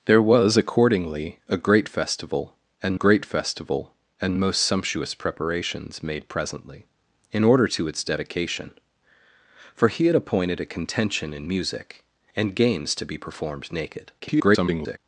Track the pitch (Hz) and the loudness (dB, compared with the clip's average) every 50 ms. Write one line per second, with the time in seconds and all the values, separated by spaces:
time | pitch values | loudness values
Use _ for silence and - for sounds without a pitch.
0 | _ - 107 110 110 107 113 127 101 107 107 113 101 - - 120 120 120 113 92 | _ 6 6 6 6 6 6 6 6 6 4 4 2 4 4 4 4 4 4 2
1 | 87 80 76 76 78 73 - _ _ - 98 87 - 98 104 107 - - - 87 | 0 -4 -6 -6 -6 -8 -10 _ _ -4 -4 -2 2 4 4 4 4 0 -4 -6
2 | 78 - - - - 71 - 71 76 - _ _ _ _ _ _ - 95 95 90 | -4 -4 -6 -8 -6 -4 -4 -4 -4 -6 _ _ _ _ _ _ -4 -4 -2 2
3 | - 101 107 101 - - - 78 - - - - 80 73 73 71 71 _ _ _ | 4 4 4 4 2 -2 -4 -4 -4 -4 -8 -8 -6 -4 -4 -4 -4 _ _ _
4 | _ _ _ _ 90 92 92 95 98 95 90 - - - 101 95 90 - - 82 | _ _ _ _ -4 -2 0 0 0 0 0 -2 0 0 0 -2 -2 -4 -4 -4
5 | 69 - - _ - 87 - - 78 82 85 87 85 - - 73 73 - - - | -6 -6 -10 _ -6 -6 -4 -4 -4 -4 -4 -4 -4 -6 -8 -8 -10 -12 -12 -10
6 | - 78 76 76 - _ - 85 76 73 - 69 64 65 67 - - _ _ _ | -8 -6 -8 -8 -10 _ -6 -6 -6 -6 -8 -12 -14 -16 -20 -20 -20 _ _ _
7 | _ _ _ _ _ _ - 110 107 113 127 135 113 90 - - 85 78 71 - | _ _ _ _ _ _ 0 2 6 6 6 6 4 2 0 -4 -4 -4 -4 -6
8 | - - 80 73 78 _ - 87 87 82 - - - - _ _ _ _ _ _ | -4 -4 -4 -4 -4 _ -4 -4 -4 -4 -6 -8 -10 -14 _ _ _ _ _ _
9 | _ _ _ _ _ _ _ _ _ _ _ - - - _ - - 110 - - | _ _ _ _ _ _ _ _ _ _ _ -20 -20 -20 _ 2 2 2 2 2
10 | 165 170 165 143 - - 117 98 90 87 87 85 80 - - 90 82 - - - | 2 4 4 2 0 2 0 0 2 0 -2 -4 -6 -8 -6 -8 -6 -4 -2 -2
11 | 110 104 - - - 76 73 71 71 82 92 95 82 - - 57 - _ - _ | -2 -2 -2 -4 -6 -8 -10 -10 -6 -4 -4 -2 -2 -4 -8 -10 -14 _ -20 _
12 | _ _ _ _ _ _ _ 98 110 101 92 - 117 123 107 80 73 - - - | _ _ _ _ _ _ _ -2 -2 -2 2 2 2 2 2 -2 -4 -6 -6 -8
13 | - 73 82 73 - - - - 80 78 73 69 - - 82 85 76 - - - | -6 -8 -10 -10 -10 -12 -10 -8 -8 -8 -6 -8 -10 -8 -8 -8 -8 -8 -12 -16
14 | - - _ _ - - - 151 - - 107 - 90 90 85 80 76 - - - | -18 -18 _ _ -8 0 0 2 6 6 6 6 4 2 0 -2 -4 -6 -10 -10
15 | _ | _